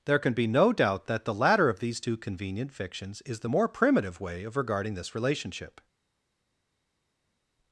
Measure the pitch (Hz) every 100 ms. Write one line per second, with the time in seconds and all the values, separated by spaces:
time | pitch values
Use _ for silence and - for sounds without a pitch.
0 | - 143 139 120 113 123 208 214 113 98
1 | - 113 - 101 143 214 151 101 120 113
2 | 120 113 - 92 98 98 139 - 92 -
3 | 95 101 - 110 117 151 185 - 254 247
4 | 98 82 92 87 107 135 120 101 104 95
5 | 82 117 127 147 101 - - - _ _
6 | _ _ _ _ _ _ _ _ _ _
7 | _ _ _ _ _ _ _